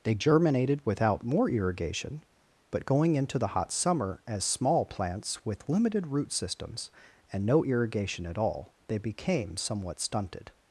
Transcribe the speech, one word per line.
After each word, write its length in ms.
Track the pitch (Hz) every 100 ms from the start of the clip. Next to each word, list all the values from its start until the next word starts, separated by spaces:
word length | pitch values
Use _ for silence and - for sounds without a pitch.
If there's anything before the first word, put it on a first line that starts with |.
They 120 | 113
germinated 680 | 104 151 156 170 127 127 143
without 380 | - 98 113 98
more 260 | 120 160 247
irrigation, 720 | 120 92 90 85 - - 151 _ _ _ _ _
but 140 | 131
going 300 | - 143 165
into 220 | 147 135 131
the 140 | 104
hot 200 | 95 -
summer 500 | - 175 170 98 92
as 200 | - 104
small 400 | - - 127 156
plants 600 | 104 - 92 92 - -
with 220 | 107 104 -
limited 400 | 180 226 208 165
root 240 | 139 -
systems 580 | - 90 - - 113 - - - _ _
and 120 | 98
no 200 | 101 151
irrigation 600 | 135 120 113 110 98 -
at 120 | 87 85
all 360 | 107 73 - _ -
they 100 | 107
became 580 | 107 104 - 170 101
somewhat 460 | 92 - 104 90 80
stunted. 500 | - 113 98 - - _ _